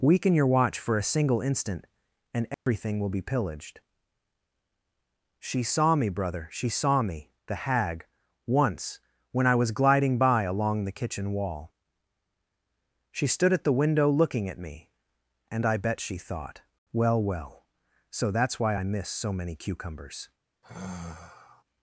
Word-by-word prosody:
Weaken 180 +6 +6
your 145 -5 +5
watch 130 -1 +3
for 115 -2 0
a 105 - -1
single 135 -1 +2
instant, 120 -9 -2 0.5
and 115 -1 -2
everything 110 -3 -3
will 100 -1 -2
be 95 -1 -3
pillaged. 95 - -5 1.6
She 130 - -3
saw 155 +7 +4
me, 130 -9 +1
brother, 90 -4 -5
she 125 - -3
saw 140 +3 +3
me, 80 -8 -7 0.2
the - - -5
hag, 80 -1 -1 0.4
once, 130 -5 +1 0.3
when 130 +1 +1
I 125 - +7
was 120 -1 +3
gliding 135 +2 +4
by 130 -2 +5
along 105 +2 -1
the 95 +1 -8
kitchen 100 -4 -4
wall. 90 -6 -5 1.4
She 145 - -1
stood 185 +7 +4
at 185 - +1
the 140 -3 +3
window 150 0 +4
looking 140 -9 +2
at 95 - -9
me 80 -2 -13 0.6
and 115 +1 -1
I 110 -1 +3
bet 115 +2 -2
she 95 - -5
thought: - - -10 0.3
'Well, 115 0 +3
well, 85 -10 -6 0.4
so 105 - -2
that's 120 +4 +1
why 110 -3 +1
I 100 -2 -2
miss 100 -1 -4
so 105 -3 -3
many 85 -3 -6
cucumbers.'" 85 -2 -9
110 Hz, 150 wpm, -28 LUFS, 95-130 Hz, 1.6 s, I